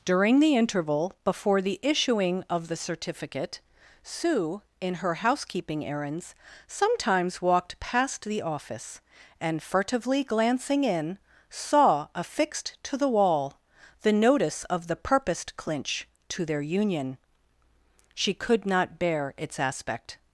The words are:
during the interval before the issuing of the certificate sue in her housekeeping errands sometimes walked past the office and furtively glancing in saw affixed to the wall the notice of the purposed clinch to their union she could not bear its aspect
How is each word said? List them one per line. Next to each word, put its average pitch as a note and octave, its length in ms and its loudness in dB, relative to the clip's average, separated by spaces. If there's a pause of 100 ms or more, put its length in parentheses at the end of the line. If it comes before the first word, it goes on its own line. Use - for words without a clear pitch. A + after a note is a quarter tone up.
during G3+ 360 4
the D4+ 160 6
interval F3 580 0 (100)
before G3 380 2
the F#3+ 220 -4
issuing G#3 640 0
of E3+ 200 -4
the E3 80 -4
certificate - 840 -8 (420)
sue G#3 600 -2 (180)
in F#3 160 -4
her E3+ 200 -2
housekeeping E3+ 680 -2
errands D3 500 -8 (320)
sometimes G3 760 0
walked F3+ 380 2
past - 440 -2
the G#3+ 160 -4
office - 640 -8 (400)
and D#3+ 200 -2
furtively B3 600 0
glancing B3+ 600 0
in F3 340 0 (320)
saw F#3+ 640 4
affixed - 680 -4
to - 120 -4
the C4+ 140 0
wall E3+ 500 2 (400)
the G#3+ 120 4
notice A3+ 520 4
of F3 220 -4
the E3 100 -2
purposed - 600 -2
clinch - 500 -6 (220)
to E3+ 160 -4
their D3+ 160 -2
union D#3 560 -2 (960)
she - 180 -2
could A3+ 320 0
not F#3 340 0
bear D3+ 380 -2
its - 240 -10
aspect - 580 -4 (160)